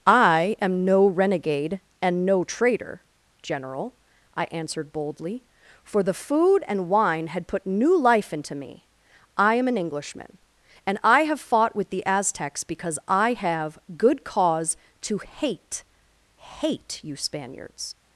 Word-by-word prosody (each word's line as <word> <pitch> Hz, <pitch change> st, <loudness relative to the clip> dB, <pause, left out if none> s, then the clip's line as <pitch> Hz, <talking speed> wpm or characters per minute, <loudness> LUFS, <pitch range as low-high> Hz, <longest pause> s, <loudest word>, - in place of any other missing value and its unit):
"I 205 Hz, -4 st, +6 dB
am 185 Hz, -2 st, 0 dB
no 190 Hz, +1 st, +6 dB
renegade 180 Hz, -4 st, +1 dB, 0.2 s
and 180 Hz, 0 st, +1 dB
no 190 Hz, -2 st, +3 dB
traitor, 230 Hz, +5 st, -1 dB, 0.4 s
general," 140 Hz, -, -7 dB, 0.4 s
I -, -, -1 dB
answered 160 Hz, -2 st, -7 dB
boldly, 160 Hz, +10 st, -8 dB, 0.4 s
for 210 Hz, -, 0 dB
the 195 Hz, -2 st, -1 dB
food 355 Hz, -, +3 dB
and 190 Hz, -4 st, -3 dB
wine 170 Hz, -6 st, +2 dB
had 175 Hz, +1 st, -7 dB
put 195 Hz, -1 st, -5 dB
new 260 Hz, -, +4 dB
life 235 Hz, -, +4 dB
into 150 Hz, -1 st, -7 dB
me. 140 Hz, -3 st, -14 dB, 0.5 s
"I 205 Hz, +3 st, +6 dB
am 250 Hz, +2 st, +1 dB
an 245 Hz, -2 st, +1 dB
Englishman, 150 Hz, -6 st, -8 dB, 0.5 s
and 195 Hz, +1 st, 0 dB
I 255 Hz, +8 st, +7 dB
have 310 Hz, -2 st, -2 dB
fought 225 Hz, -2 st, +2 dB
with 195 Hz, -2 st, -4 dB
the 190 Hz, -, -4 dB
Aztecs 190 Hz, -7 st, 0 dB
because 165 Hz, -2 st, -6 dB
I 215 Hz, +5 st, +3 dB
have 165 Hz, -7 st, -3 dB, 0.2 s
good 250 Hz, -, +3 dB
cause 165 Hz, -5 st, +1 dB, 0.3 s
to 210 Hz, -2 st, -3 dB
hate 300 Hz, -, -6 dB, 0.5 s
hate 305 Hz, -5 st, -6 dB
you 145 Hz, -, -10 dB
Spaniards." 135 Hz, -, -8 dB
190 Hz, 140 wpm, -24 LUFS, 160-220 Hz, 0.5 s, I